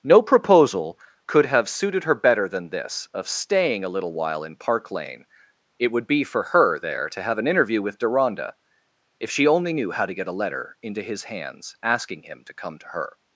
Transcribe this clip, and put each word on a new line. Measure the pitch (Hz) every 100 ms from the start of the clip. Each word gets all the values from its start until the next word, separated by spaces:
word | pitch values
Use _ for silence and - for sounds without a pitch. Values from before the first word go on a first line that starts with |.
No | 135 196
proposal | - 247 - 180 135 95 80 - - _ -
could | 151
have | 147 135 104
suited | - 202 190
her | 160
better | 135 127 110 95
than | 92 85
this | 85 60 - -
of | 98 92
staying | - - 196 170 107
a | 95
little | 92 87
while | 80 80 78
in | 78
Park | 78 - 117 -
Lane. | 92 69 62 _ _ _ _ _ _
It | 120
would | 120 113
be | 147
for | 151 117
her | 98 180 110 76
there | 82 65 76
to | -
have | 98 107
an | 123
interview | 185 110 113
with | 101 101
Deronda, | 117 127 131 90 60 _ _ _ _ _ _ _
if | 113
she | -
only | 147 165 175
knew | 160 101
how | 113 95
to |
get | 92 92
a | 92
letter | 101 67 - _
into | 113 104
his | 98 104
hands, | - 104 71 - - -
asking | 113 120 - 82
him | - 76
to | -
come | - 92 80
to | -
her. | 87 73 _ _